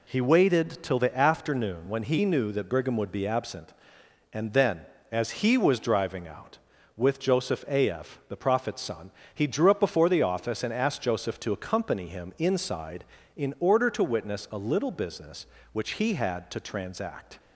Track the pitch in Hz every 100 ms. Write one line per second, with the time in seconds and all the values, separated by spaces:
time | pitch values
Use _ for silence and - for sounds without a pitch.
0 | _ 131 123 170 190 170 165 - - 127
1 | 123 127 147 165 - 135 107 85 87 110
2 | 110 160 202 156 107 104 92 131 127 117
3 | 101 101 98 117 - 85 78 - - -
4 | - _ _ 110 110 123 127 85 80 -
5 | _ 113 113 - 214 254 180 120 - 104
6 | 95 92 85 73 - - _ _ _ -
7 | 127 135 - 127 - 127 - 139 123 80
8 | - - _ 101 135 127 - - - 87
9 | 90 - - - 151 143 175 202 196 165
10 | 170 175 101 90 - 117 120 117 139 -
11 | 123 110 - - 117 101 - 226 226 107
12 | 87 90 87 - 170 185 - 82 80 87
13 | - - _ - 139 - 175 220 240 -
14 | 170 113 104 101 - 104 104 175 269 165
15 | 90 - 76 - - - - 107 - -
16 | 220 165 101 87 87 113 - 104 92 92
17 | 92 - - - _